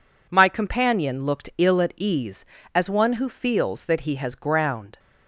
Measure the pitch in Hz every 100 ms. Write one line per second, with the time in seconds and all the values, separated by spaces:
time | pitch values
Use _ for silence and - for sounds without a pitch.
0 | _ _ _ 180 190 - 208 240 247 220
1 | 139 131 139 143 - - 180 180 175 -
2 | 208 156 113 95 - - - 180 180 202
3 | 226 233 262 - 247 220 113 95 - 160
4 | 151 135 135 - 143 156 151 117 101 -
5 | _ _